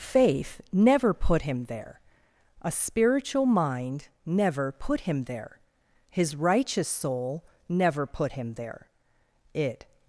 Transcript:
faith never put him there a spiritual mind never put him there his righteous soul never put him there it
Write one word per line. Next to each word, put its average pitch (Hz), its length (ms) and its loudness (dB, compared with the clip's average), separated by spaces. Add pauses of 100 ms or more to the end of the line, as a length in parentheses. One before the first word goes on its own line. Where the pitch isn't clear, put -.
faith 156 580 2 (140)
never 226 400 4
put - 300 2
him 127 220 -4
there 113 360 -14 (640)
a 165 80 -4
spiritual 269 760 2
mind 143 640 0 (180)
never 160 460 0
put - 300 -4
him 139 240 -2
there 113 360 -12 (480)
his 151 280 -2
righteous 175 500 0
soul 131 580 -4 (220)
never 170 400 0
put 143 240 -4
him 117 220 -8
there 117 340 -12 (680)
it 135 340 -4 (200)